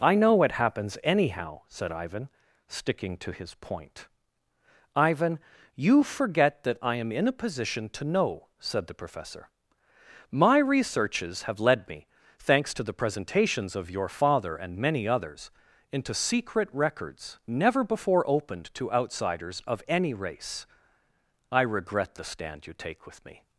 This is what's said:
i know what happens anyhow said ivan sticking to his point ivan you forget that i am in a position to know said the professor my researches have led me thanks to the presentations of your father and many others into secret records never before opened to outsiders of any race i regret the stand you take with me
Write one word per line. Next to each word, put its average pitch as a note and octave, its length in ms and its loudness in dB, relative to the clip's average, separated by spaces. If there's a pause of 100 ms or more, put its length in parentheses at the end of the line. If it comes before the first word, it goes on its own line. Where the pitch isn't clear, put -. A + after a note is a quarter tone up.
i E3 140 6
know A3 180 6
what E3+ 200 6
happens G#2+ 500 -2
anyhow F#2 640 0
said F2+ 240 -6
ivan E2+ 380 -8 (380)
sticking - 500 -6
to - 140 -8
his F2+ 240 -10
point - 520 -12 (880)
ivan D#3+ 440 2 (360)
you A#3+ 280 6
forget D#3+ 600 2
that A#2+ 180 0
i A#2+ 140 2
am A2+ 160 -2
in D3 160 0
a C4 40 2
position C3 580 -4
to - 140 -10
know D3 440 0 (120)
said - 280 -4
the - 80 -12
professor - 540 -12 (840)
my G3+ 260 6
researches A3+ 840 0
have G#2 160 -6
led A2+ 280 4
me D2+ 200 -14 (320)
thanks C#3 340 2
to B2+ 120 -4
the G#2 100 -4
presentations G#2+ 840 -2
of F2+ 140 -6
your F#2+ 180 -4
father A#2 480 2
and F2 220 -10
many C3 280 -2
others F2+ 440 -4 (420)
into C3 220 -6
secret - 580 -2
records C3 720 -4
never A3 380 2
before G3 440 2
opened A#2+ 480 -2
to A2 160 -6
outsiders F2+ 760 -2
of A#2 200 -4
any E3+ 260 0
race F#2+ 520 -10 (840)
i B2+ 100 6
regret G2+ 520 -2
the D#2+ 100 -12
stand D#2 420 -10
you D#2+ 80 -14
take - 320 -12
with - 200 -20
me C2+ 180 -20 (140)